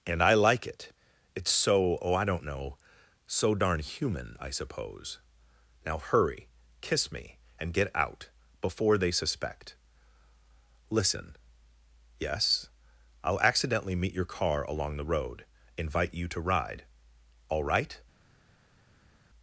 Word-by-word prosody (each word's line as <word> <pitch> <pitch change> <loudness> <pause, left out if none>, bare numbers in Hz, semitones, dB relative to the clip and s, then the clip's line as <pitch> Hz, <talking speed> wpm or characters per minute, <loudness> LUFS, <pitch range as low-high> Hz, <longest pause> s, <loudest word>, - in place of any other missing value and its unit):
And 85 0 +2
I 85 - +8
like 110 +2 +5
it! - - -12 0.4
It's - - +2
so 95 -3 +5
oh, 90 +1 +1
I 95 +3 +1
don't 95 -4 -1
know 70 -2 -9 0.5
so 105 - +3
darn 95 -5 +1
human, 75 -5 -6
I - - -9
suppose. - - -7 0.7
Now 80 0 -4
hurry 65 -4 +1 0.3
kiss - - +1
me, - - -13 0.2
and 85 +2 -6
get 100 -1 +1
out, - - -2 0.3
before 105 -1 +2
they 90 -3 +1
suspect." 85 - -2 1.1
"Listen." 110 -4 +2 0.8
"Yes?" - - +2 0.5
"I'll - - 0
accidentally 95 -1 +3
meet 90 +1 -2
your 90 0 -2
car 75 -4 -1
along 75 +1 -5
the 75 - -6
road. - - -3 0.3
Invite 85 +1 -2
you 85 +1 -5
to 85 0 -6
ride. 95 +2 -1 0.6
All 80 +1 -1
right?" 70 - -1
85 Hz, 125 wpm, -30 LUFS, 75-95 Hz, 1.1 s, I